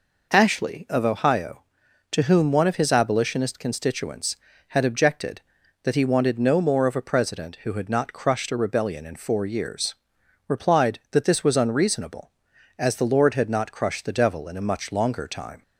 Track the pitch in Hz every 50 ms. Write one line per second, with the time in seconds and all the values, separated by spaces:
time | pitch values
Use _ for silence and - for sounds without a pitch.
0 | _ _ _ _ _ _ - 190 220 202 - - - - - - - - - 131
1 | 113 113 107 - - 147 131 101 85 - 76 - _ _ _ _ _ _ _ _
2 | _ _ - - 135 135 185 175 160 147 139 147 165 185 175 - 156 139 143 120
3 | 113 110 107 110 117 - - 131 131 127 - - - 123 113 - - 135 - -
4 | - 80 67 60 - - - _ _ _ _ _ _ _ - 139 131 127 117 -
5 | 156 151 - _ - - - - _ _ _ _ _ _ _ _ _ 127 123 143
6 | 135 131 127 127 127 131 117 117 120 127 147 180 180 151 139 135 131 131 - 135
7 | - - - 127 117 - - - 82 87 87 - - 120 98 104 95 98 113 117
8 | 135 - - - - 143 127 - - - 135 120 113 101 - 113 107 107 82 76
9 | 78 82 82 - - - 117 104 101 98 110 113 82 65 - - - - - _
10 | _ _ _ _ _ _ _ _ _ - 147 - - 180 170 156 131 117 107 -
11 | _ _ - 147 - - 170 - - 151 123 135 120 113 113 135 180 107 - -
12 | 85 80 - 87 - _ _ _ _ _ _ _ _ _ _ - 120 127 117 -
13 | 127 113 131 139 143 139 120 131 117 104 113 110 110 - - - 117 98 - -
14 | - - 98 - 120 110 87 80 73 85 87 95 101 104 98 - - - 101 98
15 | 110 127 120 - 71 - - - 67 58 - - _ _ _